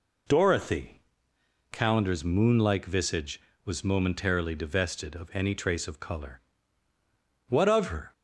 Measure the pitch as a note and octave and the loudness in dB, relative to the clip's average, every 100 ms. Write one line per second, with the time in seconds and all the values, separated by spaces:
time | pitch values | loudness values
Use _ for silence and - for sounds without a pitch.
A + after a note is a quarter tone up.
0 | _ _ _ C#3+ G3 C3 - D#2+ C2 - | _ _ _ 4 4 2 0 -6 -6 -20
1 | _ _ _ _ _ _ _ - A2+ A2+ | _ _ _ _ _ _ _ -2 2 2
2 | F#2+ F2 D#2+ F#2 A2+ A#2+ G#2+ G2 - F#2 | 2 0 0 4 4 6 4 2 0 -2
3 | F2 E2+ D2+ - _ _ - F2 G2 G2 | 0 -4 -4 -12 _ _ -8 -6 -2 0
4 | F#2 E2+ G2 F2+ E2 D#2 D#2 F#2+ F2+ - | 0 0 0 0 -2 -6 -2 -2 -2 -4
5 | D#2+ E2 E2 G2 G2 G2 G2 E2+ - E2 | -10 -12 -8 -4 -2 -2 -2 -4 -6 -12
6 | - E2 C#2 B1+ _ _ _ _ _ _ | -8 -8 -8 -16 _ _ _ _ _ _
7 | _ _ _ _ _ B2+ G3 A3 F3 D#2+ | _ _ _ _ _ 2 4 2 0 -8
8 | - _ | -12 _